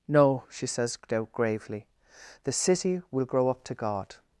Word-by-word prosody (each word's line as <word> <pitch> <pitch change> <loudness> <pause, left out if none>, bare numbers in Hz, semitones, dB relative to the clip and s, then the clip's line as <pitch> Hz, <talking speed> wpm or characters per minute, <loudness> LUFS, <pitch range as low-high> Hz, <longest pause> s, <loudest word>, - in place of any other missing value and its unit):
"No," 140 -3 +6
she - - -7
says 120 -2 -1
gravely, 110 -1 -3 0.6
"the 135 - -2
city 185 +5 +2
will 130 0 0
grow 130 +1 +3
up 130 0 -3
to 130 - -7
God." 105 -5 -5
130 Hz, 150 wpm, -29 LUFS, 115-135 Hz, 0.6 s, No